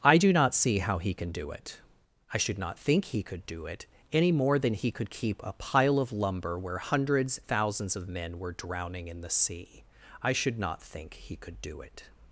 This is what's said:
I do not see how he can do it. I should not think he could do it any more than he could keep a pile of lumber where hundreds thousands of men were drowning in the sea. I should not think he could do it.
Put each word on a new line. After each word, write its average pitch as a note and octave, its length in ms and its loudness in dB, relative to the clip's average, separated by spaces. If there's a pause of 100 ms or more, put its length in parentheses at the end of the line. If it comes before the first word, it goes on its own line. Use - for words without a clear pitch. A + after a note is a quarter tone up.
I D3+ 140 10
do F#3+ 160 8
not C#3+ 220 6
see G#2 240 4
how F#2 180 0
he F2+ 160 0
can F2 180 -4
do D2+ 200 -6
it. - 280 -14 (540)
I A2 60 0
should G2+ 180 0
not F2 220 -6
think E3+ 300 2
he G#2 180 -4
could F2+ 220 -10
do E2 200 -8
it E2+ 200 -10 (260)
any E3+ 180 4
more C#3+ 260 4
than C3 180 2
he A2+ 180 -2
could - 180 -4
keep - 320 -4
a G2+ 120 -8
pile C#3 440 2
of B2+ 140 -2
lumber F#2 440 -2
where F2+ 220 -6
hundreds C#3 640 0
thousands G#2+ 540 -2
of F#2+ 140 -6
men E2+ 300 -6
were F2+ 120 -6
drowning F2 560 -6
in E2+ 140 -10
the E2+ 80 -10
sea. - 540 -4 (400)
I B2+ 80 2
should C3 260 0
not F2+ 240 -2
think - 320 -14
he - 220 -12
could - 260 -14
do D2 200 -10
it. - 240 -18 (260)